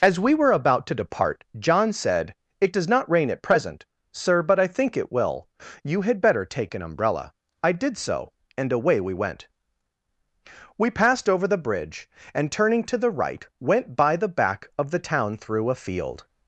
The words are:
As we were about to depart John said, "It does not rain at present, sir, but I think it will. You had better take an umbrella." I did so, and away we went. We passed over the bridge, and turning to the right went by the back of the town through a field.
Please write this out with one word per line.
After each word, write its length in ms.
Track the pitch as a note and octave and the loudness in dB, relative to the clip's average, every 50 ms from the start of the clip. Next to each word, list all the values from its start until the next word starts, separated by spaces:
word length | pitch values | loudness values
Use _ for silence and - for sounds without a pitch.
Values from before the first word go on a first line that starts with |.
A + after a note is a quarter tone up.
| F3+ | 6
As 160 | G3 F3+ F3+ | 4 4 4
we 140 | G3 C4 D#4 | 2 2 4
were 180 | D#4 D4 C4+ | 4 4 4
about 360 | G#3+ D#3 B2 C#3+ B2+ B2 - | 4 4 4 2 2 2 0
to 80 | - D3+ | -4 -4
depart 480 | A2+ G2 - - - F#2+ D#2+ D2 _ - _ - A2 | -4 -4 -8 -2 0 0 0 0 _ -14 _ -16 -4
John 340 | G#2 D#3+ E3 F#3+ A3 A3 G3+ | 0 2 4 4 2 0 -2
said, 400 | - - G#2+ F2+ E2+ E2 - - _ _ _ _ _ | -2 -2 0 0 0 -2 -4 -10 _ _ _ _ _
"It 140 | G3 F#3 F#3 | -2 0 0
does 140 | G3+ E3+ | -2 0
not 200 | E3 A#3+ C4 - | 2 0 0 2
rain 220 | - E3+ E3+ D3+ A#2+ | 2 0 0 2 0
at 140 | F2+ - - | -2 -6 0
present, 420 | - F#3+ D#3 - F2 D2+ - - _ _ _ _ _ | 2 2 2 2 -4 -12 -12 -20 _ _ _ _ _
sir, 300 | _ - - F#3+ F3 F3 | _ -4 0 2 2 2
but 180 | E3 D#3+ G3 F#3+ | 4 2 2 2
I 60 | F#3 | 2
think 320 | F3+ F3+ - C4+ C4 - | 0 0 -2 -2 0 -2
it 140 | B2+ - - | -4 -6 -2
will. 360 | - B2 G#2+ E2 C2 C2+ - _ _ _ - - - - _ | -2 0 0 0 -2 -6 -10 _ _ _ -20 -20 -20 -10 _
You 180 | C#3+ D#3+ G3+ | -2 -2 0
had 180 | F3+ G#3+ B3 F#3+ | 0 0 0 2
better 240 | F3+ A3 E3 G#2+ F#2+ | 2 2 2 2 -4
take 300 | - - C3+ A2 F#2 - | -4 -6 -6 -6 -6 -6
an 80 | G2 | -10
umbrella." 540 | F2 D#2+ D#2+ C#2 G#2+ A2 F#2 D2 C2+ D2+ _ _ _ _ _ _ | -10 -10 -6 -2 0 0 0 -2 -6 -10 _ _ _ _ _ _
I 120 | - E3 F#3 | 0 0 0
did 260 | F3 C4 C#4+ A3 - | 0 -4 -4 -4 -6
so, 340 | - - F2 B1+ B1 - _ _ _ _ _ | -4 -4 -4 -4 -4 -10 _ _ _ _ _
and 140 | - C3+ B2+ | -6 -2 -2
away 300 | B2+ A#2+ A#2 F3 D#3 G#2+ | -2 0 2 2 2 2
we 120 | F2+ F#2+ F#2 | 0 -4 -4
went. 360 | F2 G#2 F#2 D#2 - - _ _ _ _ _ _ _ _ _ _ _ _ _ _ _ _ _ _ _ _ - - - - - _ | -4 -4 -6 -6 -10 -20 _ _ _ _ _ _ _ _ _ _ _ _ _ _ _ _ _ _ _ _ -20 -20 -20 -20 -20 _
We 120 | - G#3+ A#3+ | -2 -2 -2
passed 400 | - - G#3+ A#3+ C4 A#3+ - G#3 | 2 2 4 4 4 2 2 2
over 200 | F#3 F3+ F#3 F#3+ | 2 2 2 0
the 160 | G3+ F#3 D3 | 0 -2 -2
bridge, 440 | A#2 G2+ F2+ D2+ D#2 D#2+ - - _ _ - - - _ | -4 -4 -4 -4 -8 -12 -18 -20 _ _ -20 -20 -8 _
and 160 | C#3 D3 D3 | -4 -2 -2
turning 360 | - - G#3+ G#3+ A#3 A#3 - | 0 0 2 2 2 0 0
to 120 | - - | -2 -4
the 140 | A3+ A#3+ A#3+ | -2 -2 -2
right 340 | G3 B2+ F#2 C#2 C2 - - _ _ _ | 0 -2 -4 -4 -4 -10 -16 _ _ _
went 380 | B2+ C3 F#3+ B3 - - B2+ | 0 2 2 2 0 -2 2
by 180 | - C#3+ D3 D#3+ | 2 4 4 4
the 140 | E3+ G#3+ G3 | 0 -2 -4
back 400 | E3 - A#2 F#2+ G2 - - - _ - | 0 0 0 0 0 -4 -8 -8 _ -6
of 120 | C#3+ C#3 | -4 -2
the 100 | E3+ F3 | -4 -6
town 360 | - - E3 C#3 A2+ G#2 G#2+ | -4 -2 -2 -2 0 -2 -4
through 320 | G#2+ - - A2 A2 A2 A#2+ | -8 -6 -4 -2 -2 0 -2
a 60 | B2+ | -4
field. 520 | - - - F#2 F2+ D2+ B1+ B1 - - _ _ _ _ | -4 -6 -6 -6 -4 -6 -6 -10 -12 -18 _ _ _ _